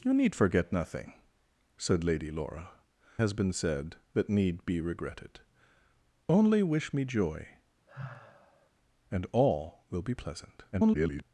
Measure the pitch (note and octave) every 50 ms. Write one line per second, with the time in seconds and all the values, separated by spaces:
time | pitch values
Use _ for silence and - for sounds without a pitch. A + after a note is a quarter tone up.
0 | - B3 C4+ C4+ C4+ G#3+ - - G#2+ F#2 - F2+ E2 - - F2 D#2 - - C2+
1 | - - - - _ _ _ _ _ _ _ _ _ _ _ _ - - G2 E2+
2 | E2 E2+ E2 D2+ D#2 D#2 D#2 D#2+ D2+ - - D#2 F2 - - _ _ _ _ _
3 | _ _ - - A2+ G#2 G#2+ A2 G2 F#2 F2 - - E2+ D2+ C#2 D2 E2+ - -
4 | _ _ _ A2+ G2 - G#2 G2+ G2 F#2 E2+ F2 _ - F2+ E2 D#2+ E2+ E2+ -
5 | E2 C2+ - - - - _ - _ _ _ _ _ _ _ _ _ _ _ _
6 | _ _ _ _ _ - D#3+ G3+ A3 G#3+ A3 G#3+ G3 E3+ D3+ D#3 - - - C#3+
7 | C#3 C3 B2+ G#2+ F#2+ D#2 D#2 D#2 D2+ - - _ _ _ _ _ _ _ - C3+
8 | C3 B2 - - - - - - - _ _ _ _ _ _ _ _ _ _ _
9 | _ _ - F#2 F2+ - - A#2 C#3 C3 E2+ D2 D2+ D#2+ - _ _ _ G2+ F2
10 | F2+ - B2 - - D2 D2 - - - _ - - _ - - A3 A3 A3 D3+
11 | - E3 C#3 C#3+ - _